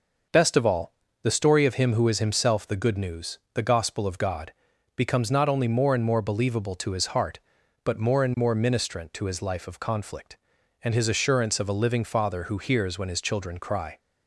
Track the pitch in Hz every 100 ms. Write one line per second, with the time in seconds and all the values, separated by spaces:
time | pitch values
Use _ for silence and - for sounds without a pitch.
0 | _ _ _ 160 160 143 113 87 85 _
1 | _ _ 117 - 151 151 143 - 127 113
2 | 117 107 107 - 123 107 - 104 120 101
3 | 95 82 - - _ - 110 117 110 -
4 | 101 90 98 80 80 _ _ _ _ -
5 | 120 127 107 143 143 139 120 117 139 127
6 | 113 113 101 104 127 117 101 92 - 92
7 | - 135 95 - _ _ _ _ - 107
8 | 113 135 131 123 120 110 120 120 - 87
9 | 82 - 98 90 98 90 - 92 - 110
10 | - 76 - - _ _ _ _ 120 113
11 | 113 104 - 131 110 - 101 101 117 120
12 | 110 117 104 92 85 101 - 127 95 90
13 | 92 87 - 104 92 87 - 101 80 -
14 | _ _